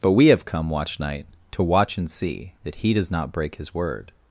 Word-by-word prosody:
But 95 - +4
we 135 +10 +8
have - - +7
come 80 -1 -4
Watch 75 -1 -4
Night 75 -1 -6 0.3
to 95 - -1
watch 95 +5 +3
and 90 -4 -4
see 90 +3 -3
that - - -9
he 110 +1 +1
does 100 -5 0
not 80 -6 -3
break 75 -3 -5
his - - -11
word. - - -5
85 Hz, 235 wpm, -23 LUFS, 75-95 Hz, 0.3 s, we